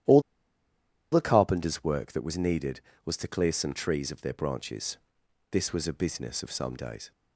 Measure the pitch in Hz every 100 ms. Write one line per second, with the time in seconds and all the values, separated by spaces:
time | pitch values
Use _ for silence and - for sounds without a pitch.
0 | - 139 - _ _ _ _ _ _ _
1 | _ - - 113 95 90 82 - 82 71
2 | - - 67 82 90 82 67 65 _ _
3 | - - - - 87 - 73 69 - 76
4 | 69 76 - 65 73 64 - 53 - -
5 | _ _ _ _ _ 98 - 87 80 73
6 | 87 - 60 - - - 64 62 62 55
7 | - _ _